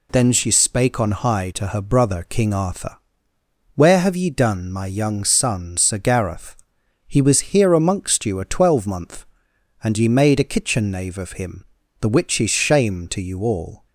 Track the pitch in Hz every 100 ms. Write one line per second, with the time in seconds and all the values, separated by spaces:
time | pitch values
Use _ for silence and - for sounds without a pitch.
0 | _ 127 123 113 117 - - 123 127 -
1 | 107 95 123 104 92 - 98 107 98 127
2 | 120 90 - - 107 98 95 - - -
3 | _ _ _ _ _ _ _ - 156 185
4 | 190 180 180 135 117 95 90 95 95 98
5 | 107 104 98 - 131 95 87 85 - 107
6 | 127 123 95 82 - - _ _ _ _
7 | _ 143 135 - - 196 190 165 160 196
8 | - - 107 95 98 - 180 143 101 92
9 | 85 - - _ _ _ _ _ 113 107
10 | 113 123 147 139 139 226 - 131 104 92
11 | 95 92 90 - 92 95 - _ _ _
12 | 113 131 175 - 110 - - 147 113 90
13 | 87 - 92 92 113 92 82 - _